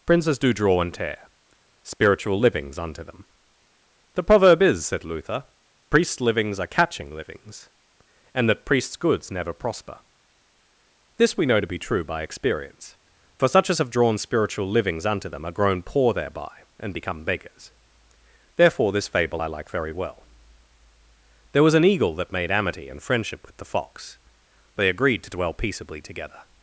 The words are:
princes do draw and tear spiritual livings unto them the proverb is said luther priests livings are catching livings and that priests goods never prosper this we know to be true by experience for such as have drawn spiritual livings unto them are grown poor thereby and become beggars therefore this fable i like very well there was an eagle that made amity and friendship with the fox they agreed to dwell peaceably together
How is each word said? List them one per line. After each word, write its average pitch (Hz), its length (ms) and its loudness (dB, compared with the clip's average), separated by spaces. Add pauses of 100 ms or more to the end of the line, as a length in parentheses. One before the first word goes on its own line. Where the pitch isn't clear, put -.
princes 165 340 2
do 131 120 4
draw 98 300 2
and 87 120 -4
tear 76 360 -10 (520)
spiritual 101 580 2
livings 76 380 0
unto 82 260 -10
them - 220 -20 (920)
the 180 80 -4
proverb 185 380 8
is 113 240 4
said 82 200 -6
luther 82 400 -8 (440)
priests 160 320 2
livings 107 380 0
are 90 80 -4
catching 80 480 -2
livings - 560 -18 (640)
and 123 140 0
that - 180 0
priests - 300 -2
goods 135 340 -2
never 85 240 -6
prosper - 460 -10 (1160)
this 226 200 2
we 147 100 0
know 110 140 4
to 92 60 -4
be 87 120 -6
true 92 260 -2
by 80 180 -6
experience - 760 -6 (400)
for 131 100 2
such 185 220 4
as 170 80 -2
have 131 120 -2
drawn 117 280 2
spiritual 104 500 -2
livings 98 380 0
unto 98 240 -4
them 76 160 -10
are 87 100 -8
grown 98 260 2
poor 127 300 0
thereby 73 420 -8 (240)
and 101 140 -10
become 82 320 -8
beggars - 480 -8 (840)
therefore 139 360 4
this 101 160 -2
fable 82 340 -2
i 80 60 -4
like 78 240 -10
very 80 220 -6
well 82 340 -10 (1300)
there 143 120 4
was 160 120 6
an 160 100 6
eagle 123 300 2
that 87 160 -6
made 90 180 -4
amity 92 400 -2
and 69 120 -14
friendship - 440 -4
with - 120 -20
the - 80 -14
fox - 520 -8 (560)
they 98 160 2
agreed 110 340 0
to - 60 -18
dwell 87 240 -4
peaceably - 480 -10
together - 440 -16 (160)